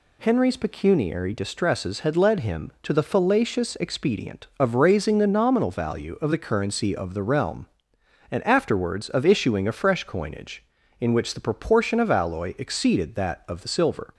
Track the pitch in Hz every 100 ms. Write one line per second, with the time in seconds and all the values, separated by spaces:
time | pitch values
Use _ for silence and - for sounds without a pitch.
0 | _ _ 220 247 254 254 202 - 196 185
1 | 90 90 92 110 95 - 175 131 107 104
2 | 156 165 202 214 110 80 - _ - 151
3 | 147 202 180 208 233 - 233 - 170 -
4 | 147 98 101 - - _ 131 120 165 208
5 | 202 214 208 208 240 254 101 90 80 78
6 | 73 - 151 165 - 107 101 - 104 -
7 | 92 101 98 143 92 - - _ _ _
8 | _ _ _ 135 - 262 - 101 87 95
9 | - 135 156 202 131 101 98 - 196 185
10 | - 98 76 - - - _ _ _ _
11 | 120 117 110 - - 107 - 226 220 226
12 | 220 110 85 82 90 - 127 - 254 147
13 | 80 - 92 - - 90 - - 156 -
14 | -